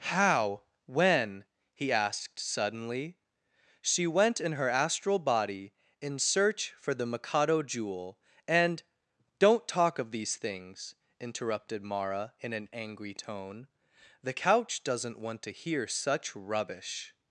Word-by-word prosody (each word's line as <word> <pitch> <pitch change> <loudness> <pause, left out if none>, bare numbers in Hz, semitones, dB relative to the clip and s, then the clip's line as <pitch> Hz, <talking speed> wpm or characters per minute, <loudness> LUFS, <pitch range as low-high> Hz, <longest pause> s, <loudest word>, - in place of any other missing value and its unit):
"How? 170 - +4 0.2
When?" 130 - +3 0.3
he 135 -2 -2
asked 105 0 0
suddenly. 120 - -3 0.6
"She 175 -1 +3
went 205 +8 +4
in 170 -2 -1
her 140 -3 0
astral 160 +10 +2
body 100 - -1 0.3
in 140 -1 -6
search 200 +10 +3
for 140 - -4
the 125 - -3
Mikado 150 +7 +2
Jewel, 100 -8 -6 0.3
and" 170 0 +4 0.6
"Don't 215 +3 +7
talk 170 -1 +3
of 125 -4 -3
these 110 -2 -3
things," 95 -1 -8 0.2
interrupted 115 -3 -5
Mara, 100 +2 -4
in 120 - -7
an 110 -2 -5
angry 105 -3 -9
tone. 100 +4 -11 0.6
"The 130 0 -3
Couch 220 - +3
doesn't 120 -1 -3
want 115 0 -8
to 105 - -7
hear 160 - -3
such - - -1
rubbish." 105 +1 -5
120 Hz, 130 wpm, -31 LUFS, 105-165 Hz, 0.6 s, Don't